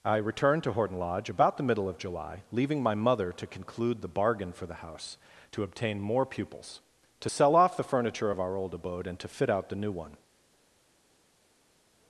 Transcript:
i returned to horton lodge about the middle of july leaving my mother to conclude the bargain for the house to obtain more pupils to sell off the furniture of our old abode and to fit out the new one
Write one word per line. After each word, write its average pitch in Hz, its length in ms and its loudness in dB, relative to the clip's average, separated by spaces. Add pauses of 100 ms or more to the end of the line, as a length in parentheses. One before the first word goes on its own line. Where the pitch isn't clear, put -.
i 107 140 2
returned 139 460 2
to 120 100 0
horton 95 240 0
lodge 90 320 -2
about 147 280 4
the 156 60 -2
middle 107 240 2
of 90 120 -6
july 85 420 -8 (100)
leaving 139 300 2
my 110 140 4
mother 107 380 2
to - 120 -10
conclude 113 560 -4
the 92 60 -8
bargain 98 440 0
for 87 140 -10
the 85 160 -12
house - 380 -14 (320)
to 113 100 -6
obtain 104 380 -4
more 113 260 2
pupils - 540 -8 (400)
to - 100 -4
sell 151 300 6
off 180 220 6
the 135 100 -4
furniture 117 420 0
of 95 120 0
our 92 160 -2
old 92 180 -4
abode 90 320 -6
and 90 140 -8
to - 80 -10
fit 135 200 0
out 98 200 0
the 98 80 -6
new 104 160 -4
one 80 240 -10 (1900)